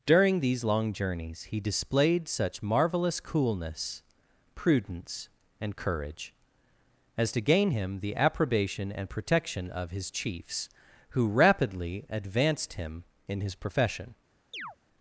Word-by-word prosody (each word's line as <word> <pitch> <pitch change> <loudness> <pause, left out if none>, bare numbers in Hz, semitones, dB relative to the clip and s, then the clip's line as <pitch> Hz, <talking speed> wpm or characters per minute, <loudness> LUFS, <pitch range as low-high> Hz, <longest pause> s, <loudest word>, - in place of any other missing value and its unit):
During 190 +4 +7
these 125 -3 0
long 110 0 +1
journeys 85 -4 -5
he 110 - -5
displayed 140 - +2
such - - -2
marvelous 165 - +2
coolness, 100 - -2 0.5
prudence, 105 - 0 0.3
and 105 -2 -5
courage, 75 -2 -5 0.8
as 115 0 +2
to 120 - -1
gain 180 - +5
him 100 - -2
the 105 0 -4
approbation 110 - +1
and 100 -2 -7
protection 110 - -1
of 90 -1 -7
his 95 -1 -5
chiefs, 85 - -4 0.4
who 120 -3 +2
rapidly 100 - +4
advanced 115 +9 0
him 85 0 -9 0.2
in 100 0 -4
his 100 -2 -4
profession. - - -2
105 Hz, 120 wpm, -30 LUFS, 95-145 Hz, 0.8 s, During